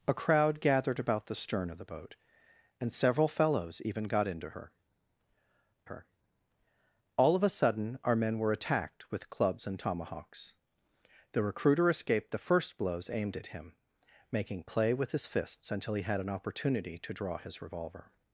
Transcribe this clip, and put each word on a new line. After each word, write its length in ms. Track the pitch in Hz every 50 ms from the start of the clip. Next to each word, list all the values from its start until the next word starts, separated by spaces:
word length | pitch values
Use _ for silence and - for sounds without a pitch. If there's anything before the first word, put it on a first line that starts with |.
| _
A 80 | - 127
crowd 460 | - - - 160 151 151 156 151 151
gathered 380 | - 147 135 135 131 139 123 -
about 280 | 123 - 110 107 -
the 80 | - 107
stern 340 | - - - - 98 92 85
of 80 | 82
the 80 | 85 98
boat, 300 | - 82 78 80 - - _ _ _ _ _ _ _ _ _ _ _ _ _
and 140 | 123 117 -
several 340 | - - 127 120 143 156
fellows 540 | 147 - - 160 156 147 107 85 85 - - -
even 220 | 110 98 110 110
got 220 | 101 107 104 104
into 240 | 101 85 82 - 80
her 200 | - - - - _ _ _ _ _ _ _ _ _ _ _ _ _ _ _ _ _ _ _ _ _ _ _
her. 180 | - 90 82 - _ _ _ _ _ _ _ _ _ _ _ _ _ _ _ _ _ _ _ _ _ _
All 180 | - 127 143 175
of 80 | 185 196
a 60 | 196
sudden 480 | - - 143 120 104 110 107 110 127 - -
our 120 | 123 117
men 220 | 113 113 110 113
were 140 | 110 110 110
attacked 600 | 107 - - - 156 110 82 - _ _ - _
with 200 | - 98 - _
clubs 340 | - - 104 95 90 - -
and 140 | 101 95 92
tomahawks. 760 | - 101 90 87 80 - 80 78 - _ - - - - - _ _ _ _ _ _ _ _ _ _ - - - _ _ -
The 100 | 120 104
recruiter 460 | 104 - - - 151 143 156 175 175
escaped 420 | 160 - - - 117 107 - -
the 60 | -
first 400 | - - - 175 180 - - -
blows 320 | - 104 92 85 87 87 -
aimed 280 | - 110 104 101 95
at 100 | 92 -
him, 260 | - - 82 78 82 _ _ _ _ _ _ _ _ - _ _ _
making 340 | - 107 98 - 104 90 -
play 280 | - - 113 110 113 123
with 200 | 131 139 - -
his 120 | 147 -
fists 460 | - - 95 82 - - - - -
until 240 | 107 101 - - 107
he 80 | 104 87
had 180 | 104 104 95
an 80 | 92 98
opportunity 680 | 98 95 - 104 - - - 143 131 110 87 87 82 85
to 140 | - - 101
draw 260 | - 104 92 85 78
his 220 | - 101 92 -
revolver. 500 | - - 95 85 82 80 - 85 - - _ _ _ _